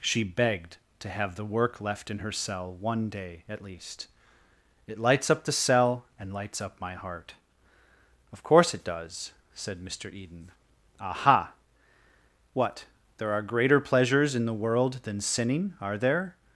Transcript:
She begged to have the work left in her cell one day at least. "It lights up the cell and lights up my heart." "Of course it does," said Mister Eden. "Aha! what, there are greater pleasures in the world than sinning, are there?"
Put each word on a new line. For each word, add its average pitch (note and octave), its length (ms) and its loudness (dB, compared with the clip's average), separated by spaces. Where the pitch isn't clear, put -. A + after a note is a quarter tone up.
She - 200 0
begged G2 540 -2
to G#2+ 100 -10
have G2 260 -6
the G#2+ 100 -8
work A2+ 340 -2
left G#2 300 -6
in G#2 100 -8
her G#2 120 -6
cell F#2 480 -8
one A2 280 -2
day F#2 400 -12
at G#2 140 -12
least. - 460 -16
"It G#2+ 100 -10
lights B2 320 2
up D#3 160 2
the D#3 60 0
cell B2 560 4
and F#2+ 140 -10
lights G2+ 260 -8
up G2 220 -10
my F#2 140 -8
heart." F2+ 400 -12
"Of - 80 -20
course E3 320 6
it - 100 -12
does," E2+ 480 -10
said F#2+ 260 -8
Mister F#2 300 -10
Eden. E2+ 400 -16
"Aha! G2 540 4
what, - 320 0
there A2 120 -2
are G#2 120 0
greater A#2+ 360 4
pleasures C3+ 540 4
in A#2+ 140 0
the A2+ 100 -2
world B2 460 0
than G2+ 180 -6
sinning, C#3+ 580 -2
are G2+ 200 -6
there?" D#3+ 360 0